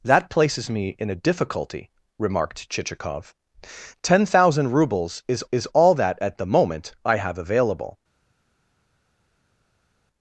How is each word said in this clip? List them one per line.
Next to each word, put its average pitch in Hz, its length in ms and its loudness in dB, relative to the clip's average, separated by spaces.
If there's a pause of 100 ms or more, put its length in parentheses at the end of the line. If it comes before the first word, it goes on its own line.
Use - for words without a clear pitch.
"That 143 280 2
places 151 380 0
me 101 280 -4
in 107 140 -6
a 95 40 -4
difficulty," - 760 -4 (260)
remarked 92 520 -4
Chichikov. - 680 -8 (640)
"Ten 196 240 4
thousand 156 460 4
roubles 104 560 0
is 123 240 -2
is 120 240 -2
all 175 220 6
that 92 240 0
at 101 180 -4
the 95 80 -6
moment 95 460 0 (120)
I 117 120 2
have 92 200 -6
available." 92 640 -2 (2250)